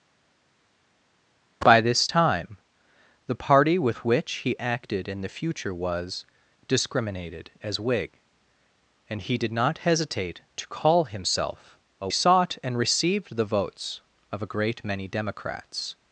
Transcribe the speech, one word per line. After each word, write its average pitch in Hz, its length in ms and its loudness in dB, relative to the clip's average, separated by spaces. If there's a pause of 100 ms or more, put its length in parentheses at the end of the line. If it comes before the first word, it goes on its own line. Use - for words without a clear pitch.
(1600)
By 117 160 10
this 120 280 2
time 104 500 0 (680)
the 123 80 -2
party 147 440 6
with 123 240 0
which 120 300 0 (120)
he 123 140 0
acted 117 500 -4
in 98 120 -6
the 95 80 -6
future 156 460 -6
was 87 500 -4 (420)
"discriminated 95 840 -2 (120)
as 101 160 -6
Whig;" 107 340 -2 (1000)
and 107 100 -4
he 120 160 -2
did 110 160 -2
not 120 260 0
hesitate 151 640 -2 (160)
to - 120 -12
call 165 360 4
himself - 720 -4 (240)
a 98 80 -4
Sought 180 540 4
and 123 160 -2
received 165 580 0
the 113 80 2
votes 101 560 -2 (320)
of 104 100 -6
a 101 40 -4
great 107 380 -2
many 98 240 -4
Democrats. - 880 -6 (160)